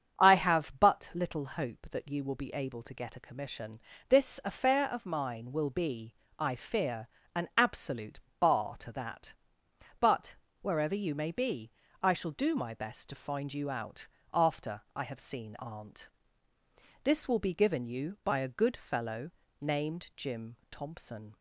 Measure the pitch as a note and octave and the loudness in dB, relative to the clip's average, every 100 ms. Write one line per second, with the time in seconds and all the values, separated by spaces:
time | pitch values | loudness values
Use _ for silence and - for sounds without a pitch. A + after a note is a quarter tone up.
0 | _ - F#3+ F#3 F3 E3 D3+ - G3+ - | _ 8 8 10 6 2 0 6 6 6
1 | - F3 F3 D#3 C3+ - C3 - - C3+ | -6 -4 -2 -2 -4 -4 -4 -6 -8 -8
2 | - C#3+ C3+ C3 C#3 C#3+ C3+ A#2+ - B2 | -4 -4 -4 -6 -6 -4 -6 -6 -12 -10
3 | A#2+ - - B2 C#3 - A2 A2 - - | -10 -10 -14 -10 -8 -8 -10 -12 -18 -20
4 | _ C4+ - - G3 - C4 C4+ C#4+ A#3+ | _ 6 6 0 -2 0 2 4 0 -4
5 | F#3 D#3 C3+ A2+ A#2+ D3 D3 D3+ E3 A#2 | -4 -4 -4 -6 -6 -2 -2 0 -2 -4
6 | A2+ _ _ - D3+ B2+ - A3 D3 A#2 | -10 _ _ -4 -4 -4 -2 0 0 -2
7 | A#2 _ _ F3 F3 - A#3 - - B2 | -8 _ _ -6 0 4 4 2 -2 -4
8 | G#2+ - _ _ E3+ B2 G#2 - - C3+ | -8 -14 _ _ 4 4 0 -8 -10 -8
9 | A#2 - - - _ _ _ _ - - | -8 -8 -10 -12 _ _ _ _ -20 2
10 | A#3 - - - _ _ G3+ D#3+ D3+ G3+ | 4 4 0 -12 _ _ -2 0 0 0
11 | F#3+ C#3+ D#3 E3+ B3+ C#3 A2 _ _ _ | -2 -2 -2 -2 -2 -2 -8 _ _ _
12 | F#3 F3+ F3 D3 D4 D#4 A#2+ A2+ A2 - | 0 2 -2 -2 0 0 -4 -6 -8 -8
13 | - - - C#3+ C#3 C#3+ C#3+ B2+ G#2 - | -12 -10 -6 -4 -4 -4 -4 -4 -8 -12
14 | - _ _ E3+ E3 - A#2+ G#2 _ - | -20 _ _ 4 4 2 -8 -10 _ -8
15 | C3 C3 - C3 A2 G#2 A#2+ G#2+ G#2+ - | -6 -6 -6 -6 -8 -12 -10 -10 -12 -16
16 | - _ _ _ _ _ _ _ - - | -16 _ _ _ _ _ _ _ -20 -4
17 | C4 D4+ - A#3 F#3+ E3+ G#3 D3 A#2+ B2 | 0 2 2 0 0 2 2 2 -2 -4
18 | D3 G#3 - C#3 C3 - A#3 - - B2 | -6 -4 -2 0 -2 2 0 0 -4 -2
19 | A#2 A2 D#3 _ _ _ D3 D3 D3+ E3+ | -2 -6 -8 _ _ _ -2 0 -2 -4
20 | - - C#3+ A2+ A2+ A#2 _ - D3 E3 | -10 -8 -6 -6 -8 -14 _ -12 -10 -8
21 | - A2 G#2+ G#2 | -8 -10 -12 -18